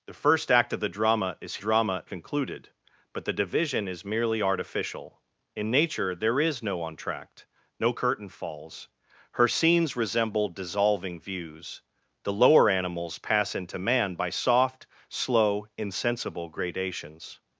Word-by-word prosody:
The - - -13
first 155 +2 +2
act 120 -1 +5
of - - -2
the 105 - -1
drama 105 -2 +1
is - - -7
drama 110 -4 +1
concluded: 135 - -5 0.4
but - - -6
the - - -1
division 105 - 0
is 90 0 -7
merely 110 +2 0
artificial; 95 -1 -3 0.3
in 105 +1 -3
Nature 135 - +2
there 115 +9 +1
is 155 -6 0
no 95 -6 -3
entr'acte; 80 -2 -8 0.3
no - - +2
curtain - - -2
falls. - - -10 0.5
Her 120 0 +5
scenes 165 -1 +3
resemble 110 -2 0
dissolving 95 -1 -1
views; 85 -4 -9 0.4
the 100 - -2
lower 125 +1 +7
animals 85 -3 -2
pass 105 -1 +1
into 90 0 -5
man 100 -2 +1
by 90 0 -2
soft, 130 +1 +2 0.2
slow, 105 -4 +1
insensible 105 -4 -3
gradations. 90 -2 -6
105 Hz, 135 wpm, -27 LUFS, 90-120 Hz, 0.5 s, lower